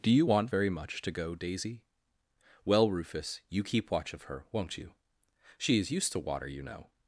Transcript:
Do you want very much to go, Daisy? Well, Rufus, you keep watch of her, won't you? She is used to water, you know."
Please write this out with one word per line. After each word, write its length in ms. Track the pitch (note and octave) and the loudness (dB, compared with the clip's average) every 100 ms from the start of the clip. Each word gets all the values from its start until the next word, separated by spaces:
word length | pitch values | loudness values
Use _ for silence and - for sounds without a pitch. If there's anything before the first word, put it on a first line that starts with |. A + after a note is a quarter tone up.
Do 80 | A2+ | 6
you 160 | B2+ | 6
want 280 | E3 G#2 G#2 | 6 4 2
very 260 | G2 G2+ | 0 0
much 300 | E2+ E2 - | -2 -6 -8
to 80 | - | -6
go, 240 | E2+ E2 E2+ | -6 -6 -6
Daisy? 480 | F2 F#2 A2 A#2 _ _ _ _ _ _ _ _ G2 | -6 -6 -8 -10 _ _ _ _ _ _ _ _ 2
Well, 240 | G#2 A2 | 6 6
Rufus, 520 | F2+ D#2+ D#2 - - _ | 2 -4 -8 -8 -12 _
you 140 | F#2 | -4
keep 280 | G#2 A#2 - | 0 -2 0
watch 200 | E2 - | -2 -2
of 100 | - | -12
her, 220 | - C2+ - | -10 -12 -6
won't 240 | G#2+ F2 - | -6 -4 -8
you? 180 | F2 _ _ _ _ _ - _ | -12 _ _ _ _ _ -20 _
She 180 | - A2+ | 2 2
is 140 | F2+ | 2
used 200 | E3+ - | -2 -2
to 60 | F#2 | -2
water, 280 | D2+ C#2+ C#2 | -4 -4 -6
you 160 | C#2 | -10
know." 260 | C2+ - - _ | -10 -14 -16 _